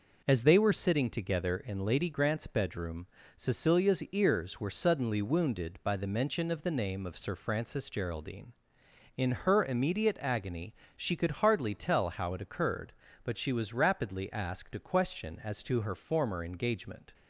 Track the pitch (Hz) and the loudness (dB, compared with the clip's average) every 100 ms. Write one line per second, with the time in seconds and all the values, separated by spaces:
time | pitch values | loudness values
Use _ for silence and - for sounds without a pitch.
0 | _ _ - 131 127 185 214 - - 156 | _ _ 4 6 8 8 6 4 2 2
1 | 123 - 95 92 90 90 120 98 98 131 | 2 -2 0 0 2 -2 -2 -2 0 2
2 | 170 143 143 151 - 117 92 87 85 82 | 0 0 0 0 -2 -2 -2 -2 -6 -6
3 | 87 - - - - 120 160 175 196 185 | -10 -18 -20 -6 -2 0 4 4 4 2
4 | - 196 190 101 87 - 101 - 175 160 | -2 2 4 2 -2 -6 -4 0 2 2
5 | 117 107 101 165 160 92 85 90 101 101 | 2 0 0 0 0 -2 -4 -4 -4 -2
6 | 98 104 143 - 165 160 180 147 98 95 | -2 0 -2 -2 -2 -2 -2 0 -2 -4
7 | 92 - - 92 - 110 117 143 - 104 | -6 -6 -6 -4 -2 -2 -2 -6 -6 -4
8 | 90 80 78 95 120 - _ _ _ - | -2 -4 -8 -12 -16 -20 _ _ _ -20
9 | - - 127 123 - 208 180 120 143 185 | -16 -2 0 2 4 4 4 0 0 2
10 | 220 - 139 120 95 85 92 - - - | 0 0 -2 -2 -4 -8 -8 -14 -20 -10
11 | - 165 170 151 214 214 117 101 - 156 | -4 0 0 2 2 4 0 -2 0 2
12 | 90 - 87 92 101 - 151 87 - - | 2 -2 -4 -4 -8 -2 -2 -2 -8 -18
13 | - - - 113 - 120 104 117 165 190 | -20 -10 -6 -4 -2 -2 -2 0 0 0
14 | 110 95 98 110 87 92 - - - 185 | -4 -4 -4 -4 -4 -6 -8 -12 -2 -2
15 | 185 - 80 85 107 104 - 123 107 92 | -2 -6 -10 -8 -8 -8 -2 -2 -2 -6
16 | - 160 127 90 85 90 120 110 - 90 | -2 0 0 -2 -6 -4 -4 -4 -8 -14
17 | - - | -16 -20